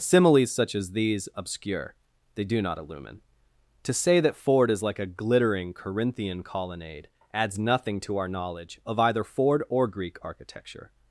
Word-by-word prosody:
Similes 155 -9 +7
such 120 -3 0
as 100 -3 -4
these 110 -1 -1
obscure; - - -6 0.4
they 105 - -3
do 115 +2 0
not 95 -4 -3
illumine. 70 -2 -14 0.6
To - - -2
say 175 +8 +5
that 155 -3 +3
Ford 135 -3 +4
is 110 -1 0
like 105 -1 -2
a 100 - -3
glittering 105 -2 +1
Corinthian 100 -2 -4
colonnade 85 -6 -9 0.3
adds 105 -2 -1
nothing 110 -2 0
to 100 0 -4
our 95 -1 -2
knowledge 90 -2 -8
of 115 0 -5
either 115 -1 +4
Ford 140 +6 +2
or 125 +1 +2
Greek 95 -4 -8
architecture. - - -15
105 Hz, 160 wpm, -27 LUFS, 95-120 Hz, 0.6 s, Similes